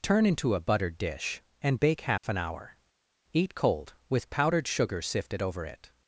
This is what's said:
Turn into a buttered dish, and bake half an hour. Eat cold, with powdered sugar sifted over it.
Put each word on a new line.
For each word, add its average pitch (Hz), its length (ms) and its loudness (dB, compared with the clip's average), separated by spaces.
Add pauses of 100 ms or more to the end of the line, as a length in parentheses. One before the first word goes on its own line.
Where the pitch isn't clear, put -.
Turn 214 240 4
into 143 300 2
a 90 40 0
buttered 90 380 0
dish, - 440 -6 (200)
and 139 180 0
bake 156 220 2
half - 260 -2
an 101 100 0
hour. 82 400 -6 (560)
Eat 180 200 0
cold, 82 400 0 (140)
with 127 220 0
powdered 156 380 0
sugar 101 340 0
sifted 98 400 -4
over 90 240 -4
it. - 260 -14 (160)